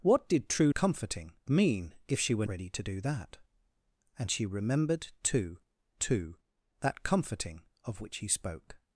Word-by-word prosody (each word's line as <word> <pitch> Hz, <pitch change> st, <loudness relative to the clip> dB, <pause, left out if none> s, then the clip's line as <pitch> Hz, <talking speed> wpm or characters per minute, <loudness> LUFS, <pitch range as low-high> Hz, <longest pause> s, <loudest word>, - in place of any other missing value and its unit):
What -, -, +6 dB
did -, -, +2 dB
true 150 Hz, -3 st, +6 dB
comforting 110 Hz, -, -1 dB
mean, 130 Hz, -, +3 dB, 0.2 s
if 135 Hz, -, +1 dB
she 120 Hz, -, +4 dB
were 105 Hz, -2 st, 0 dB
ready 95 Hz, -2 st, -7 dB
to 105 Hz, -, -5 dB
do 95 Hz, -2 st, -6 dB
that? 140 Hz, -10 st, -4 dB, 0.8 s
And -, -, -4 dB
she 115 Hz, -, +1 dB
remembered, 135 Hz, -, 0 dB
too 90 Hz, -, +1 dB, 0.4 s
too, 85 Hz, -1 st, 0 dB, 0.4 s
that -, -, -1 dB
comforting 85 Hz, 0 st, -1 dB, 0.2 s
of 105 Hz, -4 st, -8 dB
which 110 Hz, -, -8 dB
he 105 Hz, -, -8 dB
spoke. 95 Hz, -4 st, -1 dB
105 Hz, 155 wpm, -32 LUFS, 90-135 Hz, 0.8 s, What